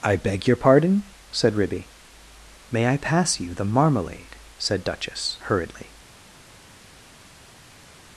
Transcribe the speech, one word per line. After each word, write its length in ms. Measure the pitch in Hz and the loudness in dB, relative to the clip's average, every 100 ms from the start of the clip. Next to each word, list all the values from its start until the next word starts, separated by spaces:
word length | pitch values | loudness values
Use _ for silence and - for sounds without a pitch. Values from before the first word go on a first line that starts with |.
"I 120 | 117 | 0
beg 320 | 95 104 95 127 | 0 -2 -2 0
your 100 | 120 | 2
pardon?" 460 | 135 139 170 202 202 - - | 6 6 6 0 -2 -20 -12
said 240 | - 117 104 | 0 0 2
Ribby. 320 | 92 90 - - - - - - - - - | -2 -4 -10 -20 -20 -20 -20 -20 -20 -20 -6
"May 160 | 113 120 | 0 0
I 120 | 143 | 0
pass 420 | - 165 180 - | 0 0 0 -4
you 120 | 87 | -8
the 120 | 90 | -6
marmalade?" 720 | 101 117 156 123 82 - - - - - | -2 2 2 2 -2 -10 -18 -20 -20 -10
said 280 | - 95 | -4 -2
Duchess 540 | 92 - - - - - | -2 -6 -10 -8 -8 -8
hurriedly. 500 | - 98 80 - - - - - - - - - - - - - - - - - - - - - - - - | -2 -2 -2 -12 -20 -20 -20 -20 -20 -20 -20 -20 -20 -20 -20 -20 -20 -20 -20 -20 -20 -20 -20 -20 -20 -20 -20